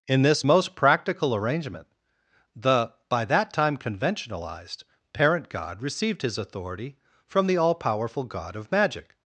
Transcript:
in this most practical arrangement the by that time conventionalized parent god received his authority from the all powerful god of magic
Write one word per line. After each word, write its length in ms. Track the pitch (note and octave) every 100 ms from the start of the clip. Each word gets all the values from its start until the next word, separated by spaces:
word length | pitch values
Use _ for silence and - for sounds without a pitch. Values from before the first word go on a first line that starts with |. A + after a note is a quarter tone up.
| -
in 160 | C3+
this 220 | C#3 D3
most 320 | C3+ F3 F3+
practical 600 | - C#3 D#3 - F3+ D3
arrangement 520 | G#2+ G#2+ D#3+ C#3 F2 D2+ _ _ _ _ _ _
the 380 | A#2 C3 B2+ A#2 _ _
by 160 | A#2+
that 260 | A2 D#3+ G#3+
time 260 | - D3+ C#3
conventionalized 1040 | A#2+ F#2+ D3+ G#3 - F#2 E2 E2 F2 - - _ _
parent 380 | - D3+ E3+ A#2+
god 320 | F#2+ E2 F#2
received 400 | C#3 - A3 F#3+
his 180 | B2 G#2
authority 580 | G2+ G2+ F2+ F#2 B2+ C#3 _ _ _
from 200 | G3 F#3+
the 100 | F3+
all 180 | E3
powerful 480 | E3+ B2 G#2+ A#2 -
god 320 | B2 F#2+ E2
of 160 | G#2+ G#2+
magic 460 | G3 G3+ E2 - _